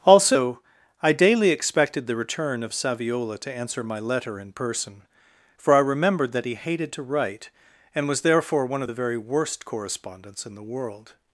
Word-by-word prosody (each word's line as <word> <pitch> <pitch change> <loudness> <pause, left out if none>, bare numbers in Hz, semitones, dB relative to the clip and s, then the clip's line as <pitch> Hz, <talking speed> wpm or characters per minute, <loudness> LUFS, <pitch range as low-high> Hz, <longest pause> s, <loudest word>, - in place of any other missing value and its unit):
Also, 180 -11 +7 0.4
I 155 -2 +5
daily 195 +4 +6
expected 145 -3 +1
the 120 - -2
return 120 +1 -4
of 115 -1 -8
Saviola 120 -3 -3
to 140 - -8
answer 120 0 -6
my 110 -1 -6
letter 115 -2 -4
in 100 0 -15
person, 105 -3 -5 0.5
for 145 - +4
I 140 - +9
remembered 140 +1 +2
that 125 -1 -3
he 120 -1 -4
hated 160 +6 -5
to 145 - -7
write, 130 -7 -3 0.4
and 145 -1 -1
was 140 -2 0
therefore 160 -3 +3
one 135 +1 -4
of 130 - -5
the 120 - -7
very 120 0 -3
worst 140 +8 -3
correspondents 100 -1 -8
in 115 -4 -15
the 105 - -17
world. 115 -2 -10
125 Hz, 180 wpm, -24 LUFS, 115-150 Hz, 0.5 s, I